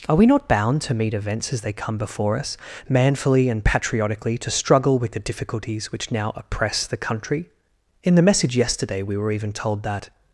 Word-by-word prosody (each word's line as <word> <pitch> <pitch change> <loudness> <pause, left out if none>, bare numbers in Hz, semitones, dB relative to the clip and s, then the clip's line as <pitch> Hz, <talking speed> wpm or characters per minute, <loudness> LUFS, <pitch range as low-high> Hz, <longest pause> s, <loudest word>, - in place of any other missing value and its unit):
Are 155 - +5
we 210 - +8
not 280 +4 +5
bound 120 +8 +2
to 135 - -2
meet 110 0 -1
events 105 +5 -4
as 130 - -2
they 105 -1 -5
come 110 +1 -6
before 105 +1 -2
us, 145 - -5 0.3
manfully 130 0 +3
and 110 -2 -2
patriotically 110 +1 0
to - - -7
struggle 135 -1 +4
with 120 -2 -4
the - - -6
difficulties 110 +1 -6
which 115 - -6
now 110 -3 -2
oppress - - -2
the - - -5
country? 145 +9 -4 0.5
In 180 -1 +4
the 170 - +8
message 185 -9 +4
yesterday, 115 -5 0
we 100 0 -4
were 105 +1 -1
even 105 0 -4
told 105 0 -4
that 100 -2 -6
115 Hz, 195 wpm, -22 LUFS, 105-130 Hz, 0.5 s, we